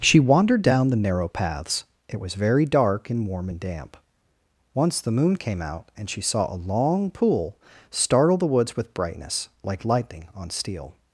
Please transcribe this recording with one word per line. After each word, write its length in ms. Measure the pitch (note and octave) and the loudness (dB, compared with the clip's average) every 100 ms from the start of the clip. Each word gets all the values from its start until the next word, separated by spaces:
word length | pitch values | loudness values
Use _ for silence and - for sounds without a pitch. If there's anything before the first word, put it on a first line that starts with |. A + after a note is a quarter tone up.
She 160 | - D#3 | 6 6
wandered 440 | B2+ D3 G#3+ A#3+ | 6 4 4 2
down 260 | F#3 C3 C3 | 4 2 2
the 60 | |
narrow 320 | A#2 G2+ F2+ E2+ | 2 0 0 -2
paths. 580 | - F2 D2 - - - _ - | -4 -4 -4 -6 -8 -8 _ -12
It 100 | - | -10
was 140 | F2+ | -8
very 320 | F#2+ G#2+ C3 | -2 2 2
dark 460 | D3+ D3 A2 G2+ - | 4 4 4 0 -2
and 160 | A#2+ G#2 | -4 -2
warm 220 | F#2 F#2 | -4 -6
and 120 | F2 | -6
damp. 380 | F#2+ D#2+ A#1+ - _ _ _ _ _ _ _ | -8 -8 -12 -20 _ _ _ _ _ _ _
Once 280 | C3 E3 - | -2 0 0
the 100 | - | -2
moon 240 | A2+ E3 F#3+ | 2 2 0
came 260 | - F#2 | -4 -6
out, 300 | D#2 D#2+ - - | -6 -10 -12 -14
and 120 | G2+ | -10
she 120 | - | -6
saw 280 | - A2+ F#2+ | -4 -2 -2
a 60 | F2+ | -4
long 540 | F2 G#2 C#3 F#3 G3 | -4 0 0 0 -4
pool 480 | - A#3 B2 D#2+ - _ - _ | 0 2 2 -2 -10 _ -20 _
startle 480 | - - B2+ D#3+ F#3 | -6 2 4 6 4
the 80 | F3 | 2
woods 320 | B2+ A#2 - | 2 0 -4
with 160 | A2 | -6
brightness, 560 | - F2 - - - - _ | -6 -6 -6 -8 -8 -10 _
like 220 | G2 F#2+ | -6 -4
lightning 440 | A2+ B2 A#2 E2 E2 | 0 0 -2 -12 -16
on 160 | G2 F2 | -12 -10
steel. 440 | - - F2+ C2+ _ _ | -8 -8 -10 -12 _ _